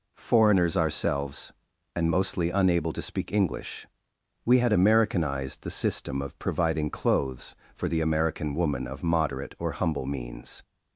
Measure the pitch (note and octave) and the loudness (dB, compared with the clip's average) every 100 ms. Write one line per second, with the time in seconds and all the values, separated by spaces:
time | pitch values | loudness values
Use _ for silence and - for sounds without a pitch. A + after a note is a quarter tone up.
0 | _ _ - A#2 G#2+ F#2+ F2 F2+ D#2+ - | _ _ 2 4 6 6 4 2 0 0
1 | E2+ C#2+ C#2+ C#2 - _ _ _ _ - | -2 -2 -4 -8 -16 _ _ _ _ -2
2 | E2 E2+ F#2+ - E2+ G2 F#2 F2 D#2+ D2+ | 0 2 0 -2 0 2 2 2 0 -6
3 | - F#2+ F2 G#2 F#2 A#1+ A1 - - _ | -4 -6 -2 0 0 -2 -8 -14 -16 _
4 | _ _ _ _ - B2 A#2+ F#2+ G2 A2+ | _ _ _ _ 2 2 4 4 6 4
5 | G#2+ F2+ D2+ C#2 C2+ - - - G#2+ - | 2 0 0 -2 -6 -6 -8 -2 -2 -2
6 | - C2+ C#2 _ G2+ D#2 E2 D#2 D2+ - | -6 -4 -6 _ -4 0 0 2 -2 -2
7 | A#2+ G2 C#2 B1+ - - - - F2+ D#2+ | 0 2 0 -6 -12 -16 -20 -6 0 2
8 | D#2+ D#2 D#2+ - D#2 D2 D#2+ C2 B1 C#2 | 2 2 0 0 -4 0 0 0 -4 -4
9 | E2 E2 D#2 C2 C2 - E2+ D#2 F2 C#2+ | 0 2 0 -2 -8 -6 -6 0 0 0
10 | C2+ C#2 A#1+ A#1 - - _ _ _ | -4 -4 -6 -10 -12 -16 _ _ _